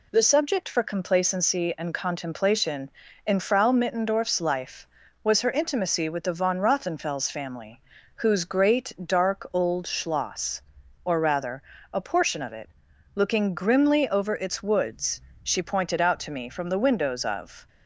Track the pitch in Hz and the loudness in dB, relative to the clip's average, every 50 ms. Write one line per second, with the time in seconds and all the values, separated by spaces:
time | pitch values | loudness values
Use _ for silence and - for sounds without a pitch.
0 | _ _ - 220 220 - 285 294 294 294 392 370 _ - - 247 220 - 208 196 | _ _ 2 2 4 6 4 4 4 2 -2 -2 _ 0 -2 -2 0 0 -4 -4
1 | 180 - 190 185 180 - - 185 175 - - 180 175 175 - - 170 175 160 - | 0 2 2 2 2 2 -2 0 -2 0 0 0 0 -2 -2 -2 -4 -6 -4 -4
2 | - 180 175 - - 165 156 - 190 196 214 214 - 160 147 139 135 139 _ - | -4 -4 -4 -2 -4 -6 -2 0 2 2 2 2 0 -4 -4 -6 -8 -10 _ -20
3 | - - - - _ - 202 190 - - 208 196 208 240 262 247 240 240 233 233 | -20 -20 -20 -8 _ 0 0 0 2 2 4 4 4 6 4 4 2 0 -2 -2
4 | 226 214 220 220 226 - - - 170 156 139 131 127 - - - - _ _ _ | -2 0 0 0 0 0 -2 -2 0 0 0 -2 -4 -10 -14 -20 -20 _ _ _
5 | - - _ _ _ 214 214 214 - 247 - 277 330 330 - 233 190 170 - - | -20 -20 _ _ _ 2 2 2 2 0 0 0 -2 0 -2 -2 -2 -2 -2 -2
6 | 160 160 160 175 - 185 170 165 185 185 180 180 190 220 277 269 - 185 165 147 | -2 -2 -4 -2 -4 -4 -2 0 0 0 0 2 2 2 2 2 0 -6 -6 -4
7 | - 156 143 135 - - - 151 139 135 127 123 110 107 117 _ _ _ - - | -4 -4 -2 -2 -4 -4 -6 -6 -8 -6 -8 -10 -12 -14 -18 _ _ _ -20 -20
8 | - _ _ - - 220 208 190 170 - - 185 190 208 233 254 - - - - | -20 _ _ 0 2 2 2 2 0 -2 2 4 4 4 4 2 0 -6 -12 -12
9 | 180 - 190 180 180 190 196 - - - - 180 180 175 175 180 175 - - - | -4 0 2 2 4 2 0 -2 -8 -4 0 0 2 2 0 -2 -4 -6 -8 -6
10 | - 170 156 147 123 104 98 - - - - - - - - - - - - _ | -4 -2 -2 -2 -2 -4 -6 -8 -8 -8 -8 -10 -14 -20 -20 -20 -20 -20 -20 _
11 | - 180 170 160 160 156 143 143 131 123 123 139 _ - - - - _ - 196 | -2 -2 0 2 2 2 2 2 0 -4 -8 -10 _ -20 -20 -20 -20 _ -6 -6
12 | - - - 349 349 - - - 170 113 110 110 - - - _ _ _ _ _ | -4 0 2 2 2 2 -2 -4 -8 -8 -8 -12 -14 -16 -20 _ _ _ _ _
13 | _ _ _ 202 202 202 226 214 208 202 175 - 185 208 247 269 285 294 294 302 | _ _ _ 0 0 2 2 0 0 0 -2 0 2 4 4 6 6 6 4 4
14 | 294 - 196 202 196 208 208 - 190 - - - - 202 214 190 127 113 113 - | 2 2 0 0 0 0 -4 -4 -4 -6 -6 -6 -2 0 2 2 2 -2 -4 -6
15 | - - - - - - - - - - - 185 175 - - 190 185 - 175 160 | -6 -6 -6 -8 -12 -20 -20 -12 -6 -4 -2 -2 -2 -2 -2 -2 -2 -2 0 2
16 | 170 180 165 - - - 147 131 120 123 - - 175 175 185 196 226 277 254 180 | 2 2 2 0 -4 -8 -8 -8 -8 -8 -8 -8 -4 -2 -2 2 2 2 2 2
17 | 151 135 127 123 - 113 101 95 - - - - - _ _ _ _ | 0 -2 -2 -4 -4 -4 -4 -4 -8 -14 -20 -20 -20 _ _ _ _